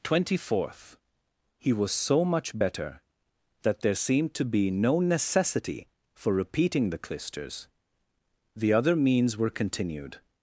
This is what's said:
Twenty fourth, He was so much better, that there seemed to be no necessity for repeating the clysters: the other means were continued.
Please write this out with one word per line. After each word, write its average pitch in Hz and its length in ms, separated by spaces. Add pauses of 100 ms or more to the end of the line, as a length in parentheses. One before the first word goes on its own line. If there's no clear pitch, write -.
Twenty 175 440
fourth, - 500 (600)
He - 140
was 101 200
so 156 340
much 165 340
better, 90 440 (640)
that 107 180
there 101 140
seemed 143 400
to 135 100
be 104 260
no 117 300
necessity - 880 (260)
for - 180
repeating 120 580
the 82 80
clysters: - 680 (880)
the 107 180
other 131 220
means 127 420
were 110 140
continued. 82 680 (220)